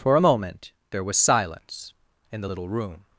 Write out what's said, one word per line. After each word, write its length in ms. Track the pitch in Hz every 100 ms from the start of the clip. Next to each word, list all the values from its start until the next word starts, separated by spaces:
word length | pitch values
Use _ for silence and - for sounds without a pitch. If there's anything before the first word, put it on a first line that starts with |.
For 140 | -
a 60 | 147
moment 520 | 180 120 92 - - _ _
there 120 | 101
was 140 | 95 98
silence 720 | - 120 90 80 - - - _ _ _ _
in 80 | 110
the 80 |
little 260 | 98 92 90
room. 360 | 113 104 82 _